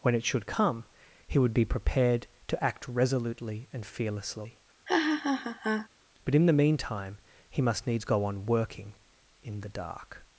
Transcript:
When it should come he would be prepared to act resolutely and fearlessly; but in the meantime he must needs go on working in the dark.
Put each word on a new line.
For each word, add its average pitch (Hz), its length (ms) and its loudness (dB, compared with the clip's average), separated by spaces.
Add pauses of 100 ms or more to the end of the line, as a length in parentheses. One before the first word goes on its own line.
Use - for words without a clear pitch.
When 120 140 2
it 113 80 0
should - 220 -2
come 135 400 0 (420)
he - 120 2
would 123 140 4
be 113 120 4
prepared 123 640 2 (200)
to - 160 -2
act - 240 -2
resolutely 120 840 -2
and 117 140 -8
fearlessly; 107 720 -6 (1700)
but 135 100 2
in 160 100 6
the 175 80 6
meantime 139 680 0 (300)
he - 120 -2
must 120 260 0
needs 117 180 -2
go 104 220 2
on 98 200 -4
working 110 500 -2 (460)
in 104 200 -8
the 101 80 -10
dark. - 560 -12 (140)